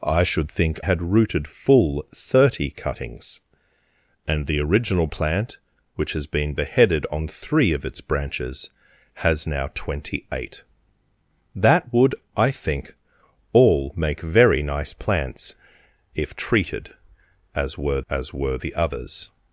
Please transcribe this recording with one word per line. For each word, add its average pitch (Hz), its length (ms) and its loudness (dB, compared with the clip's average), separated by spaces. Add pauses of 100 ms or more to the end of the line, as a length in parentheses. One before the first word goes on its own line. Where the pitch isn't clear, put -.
I 82 200 2
should 80 280 -2
think 80 280 0
had 87 220 0
rooted 87 460 2
full 82 560 2 (100)
thirty 127 560 2
cuttings, - 720 -8 (880)
and 76 200 -2
the 73 140 0
original 87 480 2
plant, 82 500 -4 (380)
which - 180 -4
has 73 140 -4
been 76 260 -2
beheaded 76 580 2
on 78 160 -2
three 120 460 0
of 69 120 -4
its 67 160 -8
branches, 67 680 -4 (440)
has - 320 2
now 69 280 -2
twenty - 560 -6
eight - 320 -8 (920)
that 117 380 2
would 127 220 4 (200)
I 120 160 2
think - 440 -4 (580)
all 87 420 6
make 78 260 -2
very 85 420 4
nice 73 300 -4
plants, 73 600 -4 (600)
if 76 200 -4
treated - 560 -2 (640)
as 69 220 -2
were 71 320 0
as 69 220 -4
were 67 240 -2
the 71 180 -8
others. 67 540 -4 (240)